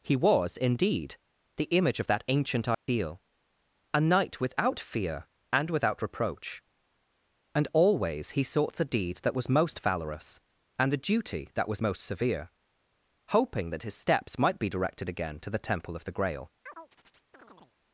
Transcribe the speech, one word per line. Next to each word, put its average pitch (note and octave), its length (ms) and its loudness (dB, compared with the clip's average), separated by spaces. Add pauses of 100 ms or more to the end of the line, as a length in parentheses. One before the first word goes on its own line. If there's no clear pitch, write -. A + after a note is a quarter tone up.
He - 140 2
was, B2+ 420 4
indeed, B2 580 2 (420)
the D#3 100 -2
image E3+ 320 2
of A2+ 80 -2
that G#2+ 200 0
ancient C3 400 0
ideal, A2 540 -2 (720)
a D3 80 4
knight F3 400 2
without C#3+ 380 0
fear E2 480 -4 (260)
and D3 160 0
without C3+ 340 0
reproach; - 600 -6 (920)
and D3+ 200 2
always A#2 560 4
he C#3 140 0
sought - 320 0
the D3 140 -2
deed F2+ 280 0
that - 160 0
was B2 160 -2
most D#3 300 2
valorous E2 600 -4 (380)
and C3+ 120 2
the C#3 160 -2
duty F#3+ 480 -2
that - 140 0
was G#2+ 160 -2
most G#2 220 0
severe, F#2+ 480 -2 (800)
hoping A2+ 420 0
that D#2+ 100 -6
his A2 140 -4
steps - 420 0
might D3+ 220 2
be G#2 100 0
directed F#2 400 -2
again D#2+ 300 -6
to - 100 -10
the G#2 160 -4
Temple F2 300 -4
of E2 100 -10
the F#2 60 -8
Grail. D#2+ 400 -4 (1400)